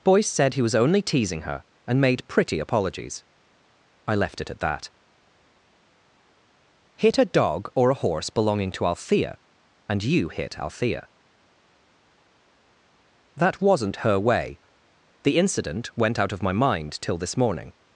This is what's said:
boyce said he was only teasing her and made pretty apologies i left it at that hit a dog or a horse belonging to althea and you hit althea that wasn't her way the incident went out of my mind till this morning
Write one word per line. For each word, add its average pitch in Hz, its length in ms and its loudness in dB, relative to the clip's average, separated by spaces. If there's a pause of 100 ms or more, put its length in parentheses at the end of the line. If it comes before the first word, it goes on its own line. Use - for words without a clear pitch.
boyce 196 240 4
said 135 260 0
he 139 80 -2
was 113 140 0
only 151 260 4
teasing 98 400 -2
her 73 220 -8 (240)
and 123 140 2
made 127 260 0
pretty 147 320 0
apologies 85 640 -4 (840)
i 110 80 0
left 98 260 -2
it - 80 -8
at - 100 -12
that 76 300 -4 (2000)
hit 220 220 4
a 262 80 6
dog 101 500 0
or 127 140 6
a 135 60 2
horse 82 340 -2
belonging 104 440 0
to - 120 -4
althea 90 520 0 (520)
and 101 140 0
you 113 260 0
hit - 300 -8
althea 80 480 -4 (2250)
that 175 260 0
wasn't 160 360 2
her 101 220 2
way 95 400 0 (640)
the 143 140 2
incident 117 600 -2
went 113 220 0
out 101 120 0
of 95 120 -6
my 95 80 0
mind 95 500 -2
till 90 160 -4
this 90 200 -6
morning 113 360 -2 (220)